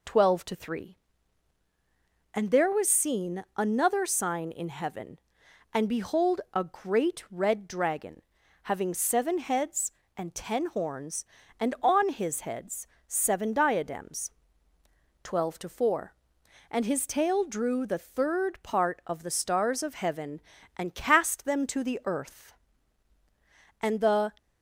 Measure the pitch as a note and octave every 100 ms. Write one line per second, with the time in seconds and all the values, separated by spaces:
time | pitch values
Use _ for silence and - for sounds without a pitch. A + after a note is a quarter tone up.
0 | - A3 F#3+ F3+ - F3+ - E3 F3 -
1 | _ _ _ _ _ _ _ _ _ _
2 | _ _ _ - G#3 B3+ F4+ G4+ G4 -
3 | D4+ A#3 F3+ F3+ - - G#3+ A3 F4 G4
4 | F#4 - F3+ E3+ E3 - E3+ C#3+ D#3+ -
5 | - - _ _ _ - _ A3 G#3+ A#3
6 | F#3+ D#4+ F4+ F4+ - F#3+ F3+ - F#3 G#3+
7 | D#4+ - - F3+ G3 A3 F#3 F3+ E3+ D#3
8 | F2 D#2 _ _ _ _ - F#3+ F#3 F3+
9 | - A#3+ C4 F4 C4 B3+ D4+ - - _
10 | _ - F3 - - A3+ E4+ G#3 D#3+ C3+
11 | D3 - - - - _ A#3 B3 A#3+ F#4+
12 | G4+ C#4 F3 - - A#2+ - - - _
13 | _ - - F#3+ G#3+ A3 D4 G3+ D3+ C3+
14 | - - - _ _ _ _ _ _ _
15 | _ _ - F3+ E3 - E3+ - A#3+ D#3+
16 | - _ _ _ _ - _ A#3 A3 C#4
17 | - C#4+ E4 F#4+ F4 G#3 A#3+ B3+ B3 F#3
18 | - - C#4+ F4 F#4+ F4+ - G3+ F3 -
19 | - E3 E3+ - - F3+ A3 B3+ D4+ -
20 | F3+ D#3 D3 D3+ _ - - - F3+ -
21 | - D#4 E4 - - C#4+ C4+ C4+ B3+ B3
22 | - E3 C3+ - - _ _ _ _ _
23 | _ _ _ _ _ _ _ _ A3 A3
24 | A3 G#3 G#3+ _ _ _